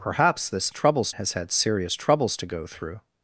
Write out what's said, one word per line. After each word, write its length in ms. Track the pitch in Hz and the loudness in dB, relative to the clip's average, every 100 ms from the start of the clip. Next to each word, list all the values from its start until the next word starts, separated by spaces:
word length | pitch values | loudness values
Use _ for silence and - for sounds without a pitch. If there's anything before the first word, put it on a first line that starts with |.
"Perhaps 480 | - 95 170 - - | -2 4 4 4 -4
this 240 | 95 - | -4 -4
troubles 440 | - 147 151 104 | 2 2 4 -2
has 220 | - 98 | -4 -6
had 180 | 90 85 | -4 -2
serious 420 | - 113 104 87 | 0 2 0 -2
troubles 440 | - - 151 117 - | -2 2 2 2 -2
to 100 | 87 | -6
go 200 | 85 78 | -8 -8
through?" 340 | - 82 92 _ _ | -10 -10 -12 _ _